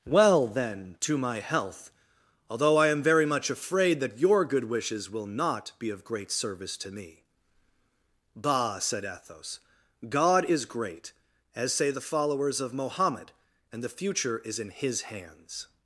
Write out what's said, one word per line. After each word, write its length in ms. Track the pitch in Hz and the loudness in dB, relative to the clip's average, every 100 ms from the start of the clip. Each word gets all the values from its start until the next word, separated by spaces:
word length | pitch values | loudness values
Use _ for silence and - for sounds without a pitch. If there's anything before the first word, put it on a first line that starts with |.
"Well, 420 | - 170 214 175 120 | 4 6 8 6 4
then, 500 | 113 120 98 92 87 | 0 -2 -6 -12 -6
to 160 | - 147 | -2 0
my 220 | 127 113 | -2 -4
health! 520 | - 156 98 - - _ _ _ _ _ _ | -2 -2 -2 -10 -20 _ _ _ _ _ _
although 260 | 113 151 156 | 2 4 6
I 100 | 156 | 6
am 160 | 151 | 4
very 220 | 147 160 | 4 6
much 240 | 151 143 - | 4 0 -2
afraid 500 | 131 - 190 185 147 | -4 -2 2 2 2
that 180 | 135 110 | -2 2
your 280 | 175 208 | 4 4
good 200 | 151 135 | 4 0
wishes 440 | 113 117 - 107 92 | 0 -2 -2 -6 -6
will 180 | 107 101 | -8 -6
not 440 | 107 165 113 - _ | -2 -2 -2 -8 _
be 100 | 113 | -6
of 140 | 98 | -6
great 280 | - 110 95 | -6 -8 -4
service 440 | - 113 92 92 - | -4 -4 -8 -10 -10
to 140 | 98 | -10
me." 320 | 101 87 80 _ _ _ _ _ _ _ _ _ _ _ | -12 -14 -20 _ _ _ _ _ _ _ _ _ _ _
"Bah!" 440 | 113 143 131 117 95 | -4 0 2 0 -2
said 260 | - 107 | -4 -4
Athos, 540 | 101 90 - 80 - - _ _ _ _ 117 | -6 -12 -16 -16 -14 -14 _ _ _ _ -4
"God 360 | 143 170 185 | 2 4 4
is 200 | 175 160 | 4 0
great, 480 | 117 120 107 80 - _ _ _ _ | 0 -6 -6 -8 -16 _ _ _ _
as 180 | - 127 | -6 -2
say 180 | - 143 | 0 0
the 100 | 135 | -2
followers 580 | - 156 147 139 143 127 | -4 -2 0 0 -2 -2
of 140 | 131 | -4
Mohammed, 580 | 131 131 - 185 120 - _ _ _ _ | -4 -6 0 0 0 -12 _ _ _ _
and 120 | 110 | -8
the 60 | 120 | -8
future 500 | - 196 175 131 113 | -4 -4 -2 -2 -4
is 200 | 113 107 | -6 -8
in 100 | 104 | -8
his 320 | - 135 110 | -4 -4 -4
hands." 680 | - 104 82 78 - - - _ | -6 -12 -14 -20 -14 -14 -14 _